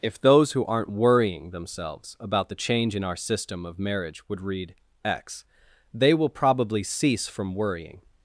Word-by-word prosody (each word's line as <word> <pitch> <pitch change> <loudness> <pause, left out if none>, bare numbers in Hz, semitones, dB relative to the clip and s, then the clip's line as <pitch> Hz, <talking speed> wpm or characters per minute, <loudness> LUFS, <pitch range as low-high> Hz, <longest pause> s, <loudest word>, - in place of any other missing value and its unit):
If 110 -2 -4
those 140 +2 +7
who 130 -4 0
aren't 110 -2 -2
worrying 105 -6 +3
themselves 85 -1 -10
about - - -2
the - - -9
change 115 -3 0
in 100 - -3
our 90 -2 -4
system 90 -1 -4
of 85 +1 -13
marriage 100 -5 -5
would 100 -3 -7
read 95 -2 -7 0.3
"X," - - -5 0.5
they 135 +6 +6
will 160 -2 +3
probably 125 -8 +1
cease 125 - 0
from 95 -4 -7
worrying. 95 -6 -5
105 Hz, 165 wpm, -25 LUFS, 95-120 Hz, 0.5 s, those